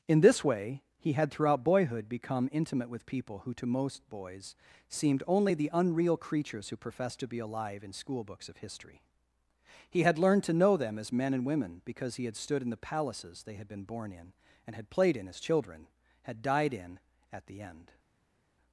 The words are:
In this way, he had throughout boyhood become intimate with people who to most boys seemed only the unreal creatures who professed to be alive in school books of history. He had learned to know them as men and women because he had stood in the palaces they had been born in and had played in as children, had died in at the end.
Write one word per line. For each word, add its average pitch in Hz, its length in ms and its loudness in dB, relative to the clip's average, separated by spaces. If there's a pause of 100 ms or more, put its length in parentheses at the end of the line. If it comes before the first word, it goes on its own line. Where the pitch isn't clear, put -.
In 156 140 6
this 233 220 8
way, 123 400 -2 (160)
he 143 140 0
had 147 180 2
throughout 147 320 2
boyhood 131 440 2
become 123 440 -2
intimate 143 380 -2
with 117 160 -10
people 110 340 -8
who 123 160 -8
to - 100 -8
most 131 440 -2
boys 95 460 -12 (320)
seemed 139 380 0
only 196 280 2
the 151 200 0
unreal 170 440 4
creatures 143 520 -4
who 123 80 -8
professed - 440 -8
to 131 60 -6
be 117 120 -8
alive 107 440 -8
in 98 100 -14
school 127 300 -6
books 98 260 -14
of - 80 -18
history. - 460 -16 (880)
He 180 120 2
had 160 180 6
learned 190 260 6
to 170 80 2
know 185 240 6
them 107 220 -2
as 107 120 -8
men 131 220 2
and 127 120 0
women 117 400 -2
because 123 300 -6
he 123 100 -6
had 113 100 -6
stood 143 260 -4
in 123 80 -4
the 110 80 -4
palaces 123 680 -6
they 107 120 -14
had 104 120 -14
been 101 160 -10
born 110 280 -8
in 87 220 -18 (340)
and 110 80 -12
had 110 140 -14
played 180 280 4
in 95 100 -8
as 90 120 -14
children, 92 480 -2 (360)
had 113 180 -10
died 139 320 2
in 90 260 -12 (320)
at 101 160 -14
the 98 140 -14
end. 87 320 -18 (800)